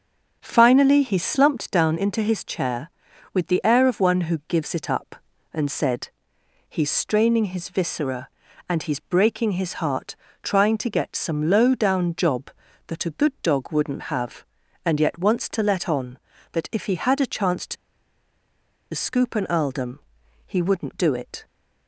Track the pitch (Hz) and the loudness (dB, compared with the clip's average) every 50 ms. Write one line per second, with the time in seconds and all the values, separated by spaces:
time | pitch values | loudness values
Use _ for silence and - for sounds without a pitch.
0 | _ _ _ _ _ _ _ _ - - - 233 233 240 254 269 285 269 285 285 | _ _ _ _ _ _ _ _ -18 0 6 6 8 8 8 6 6 6 4 4
1 | 269 - 196 180 - - - 269 269 302 269 226 - - - 180 160 160 156 160 | 4 2 0 -2 -2 -2 2 4 4 4 2 -2 -8 -2 0 2 2 2 2 0
2 | 190 202 - 226 214 214 220 - - - - - 147 127 123 120 151 - _ _ | -2 -2 -2 -2 0 0 -2 -2 -4 -12 -6 -4 -2 -2 -2 -4 -6 -10 _ _
3 | _ _ _ - - - _ 185 175 - 180 175 - 214 233 247 262 262 240 - | _ _ _ -20 -20 -4 _ -4 0 0 -2 2 4 4 4 4 4 2 2 2
4 | 196 180 180 185 175 156 170 156 _ _ - 165 156 - - 160 - - 139 - | 2 2 2 2 0 -2 -4 -4 _ _ -2 -2 -2 -2 -6 -6 -2 -2 -4 -4
5 | - _ - - _ _ _ _ _ _ - 160 147 139 - - 156 135 123 123 | -4 _ -20 -20 _ _ _ _ _ _ -4 -4 -4 -2 -2 -2 0 0 0 -2
6 | - - _ _ _ _ _ _ _ _ _ _ _ _ - - 147 - - - | -6 -16 _ _ _ _ _ _ _ _ _ _ _ _ -4 -4 -4 -2 -2 -6
7 | - - - 214 226 233 233 226 220 180 185 180 - - _ 196 175 - - - | -4 0 0 2 2 2 2 0 0 -2 -4 -8 -10 -4 _ -2 -2 -2 -4 -4
8 | 151 135 131 123 127 _ _ _ _ _ - - - - 175 160 - - 147 - | -4 -4 -4 -6 -8 _ _ _ _ _ -20 -20 -6 -4 -4 -2 -2 -4 -6 -6
9 | _ _ 180 180 202 226 - - 233 220 185 180 190 170 - - 170 151 135 - | _ _ 2 2 2 2 2 0 -2 -2 0 -2 -4 -6 -4 -4 -2 -2 -2 -4
10 | - - - _ _ - _ _ - - - 196 202 214 220 214 - 226 - 170 | -6 -10 -20 _ _ -20 _ _ -8 -2 2 2 2 2 0 0 -2 -2 -2 -2
11 | - _ - - - - 151 147 151 160 190 214 240 254 262 - 220 196 190 185 | -2 _ -8 -8 -6 -4 -2 -2 0 2 2 4 4 2 2 2 0 0 2 0
12 | 175 175 165 - 185 156 131 123 - - - _ _ _ _ _ _ - 165 - | 0 -2 -2 0 0 0 0 -2 -6 -12 -20 _ _ _ _ _ _ -10 -10 -6
13 | - 170 151 - 285 302 _ _ - 170 147 135 127 - 165 151 147 - 135 - | -6 -8 -2 0 0 0 _ _ 0 0 0 0 -2 0 0 0 0 0 -4 -8
14 | - - 156 131 123 117 - - - _ _ _ _ _ _ _ _ 175 156 143 | -6 -6 -4 -4 -4 -6 -8 -18 -20 _ _ _ _ _ _ _ _ -2 0 2
15 | 151 - - - 175 202 226 - - - - - 208 208 196 180 - - 160 135 | 0 0 0 0 0 0 0 0 -4 -6 -4 -2 0 0 0 -2 0 -2 -2 -2
16 | 127 123 123 - _ _ _ - - _ - 165 - - - 208 - - 185 - | -2 -6 -12 -18 _ _ _ -20 -20 _ -6 -6 -4 -4 -6 -6 -2 -2 -4 -2
17 | - 262 269 262 277 - - - 208 185 180 - - _ - _ _ _ _ _ | 0 0 0 0 0 -4 -2 -2 0 0 0 -2 -6 _ -12 _ _ _ _ _
18 | _ _ _ _ _ _ _ _ _ _ _ _ _ _ _ _ _ _ - - | _ _ _ _ _ _ _ _ _ _ _ _ _ _ _ _ _ _ -8 -8
19 | - - - 247 254 - - 220 190 - 175 165 151 139 127 147 127 123 131 - | -8 -2 0 0 0 2 0 -4 -2 0 0 0 0 -2 -2 -4 -6 -6 -8 -12
20 | _ _ _ _ _ _ _ _ _ _ - 185 170 180 196 - - - - - | _ _ _ _ _ _ _ _ _ _ -2 -2 0 0 0 -2 -2 -10 -4 0
21 | 185 160 127 120 123 _ - - - _ _ _ _ _ _ _ _ | 0 0 0 0 -6 _ -14 -16 -16 _ _ _ _ _ _ _ _